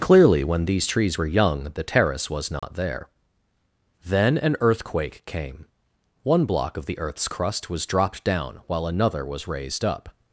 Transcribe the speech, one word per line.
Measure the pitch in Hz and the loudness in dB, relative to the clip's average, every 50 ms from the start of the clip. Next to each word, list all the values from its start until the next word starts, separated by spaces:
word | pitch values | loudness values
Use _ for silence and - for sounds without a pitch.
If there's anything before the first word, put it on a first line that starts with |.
Clearly | - - 185 185 175 123 85 71 67 | 6 8 8 10 10 8 6 4 2
when | 76 85 85 85 | 0 0 0 2
these | 85 98 92 - | 0 0 0 0
trees | - - 110 107 95 78 | 0 0 0 0 0 0
were | - 82 | -2 -2
young | 78 82 107 107 87 73 71 67 80 - | 0 2 4 4 4 2 -2 -6 -8 -8
the | - 78 | -8 -8
terrace | - - 131 101 76 67 67 - - | 0 2 2 2 2 0 -4 -6 -6
was | 76 73 73 - | -6 -6 -6 -6
not | 80 69 - - - | -6 -8 -8 -8 -6
there. | - 90 87 65 - - _ _ _ _ _ _ _ _ _ _ _ _ _ _ _ _ _ _ _ _ | -6 -4 -4 -6 -8 -10 _ _ _ _ _ _ _ _ _ _ _ _ _ _ _ _ _ _ _ _
Then | 87 95 98 104 120 147 | 0 2 4 4 4 2
an | 160 147 151 147 - | 2 0 0 0 2
earthquake | 120 117 113 - - - - 82 76 71 - - _ | 2 2 2 2 -4 -4 -4 -4 -4 -4 -8 -14 _
came. | - - 85 76 65 64 71 78 _ _ _ _ _ _ _ _ _ _ _ _ | -8 -8 -8 -8 -8 -12 -16 -20 _ _ _ _ _ _ _ _ _ _ _ _
One | 131 160 175 156 | 2 2 2 2
block | 101 95 76 64 - - | 2 0 0 -2 -2 -6
of | - 73 | -8 -6
the | - - | -6 -6
earth's | - 80 73 - - - | -6 -6 -8 -6 -6 -8
crust | - - - 90 95 107 - - - | -8 -4 -4 -4 -4 -4 -6 -6 -6
was | 90 80 - | -6 -6 -4
dropped | - - 92 98 98 - - _ | 0 0 0 0 0 -2 -4 _
down | 104 95 85 71 64 - - - | -2 -2 -2 -4 -6 -12 -16 -8
while | - 87 82 82 | -6 -4 -4 -2
another | 82 85 92 110 113 - 73 67 | -2 0 0 0 0 0 -4 -6
was | 69 71 73 - - | -6 -8 -8 -6 -8
raised | 78 69 69 71 - - - | -8 -6 -6 -8 -6 -4 -2
up. | 104 78 - _ - _ _ _ _ | -2 -2 -4 _ -20 _ _ _ _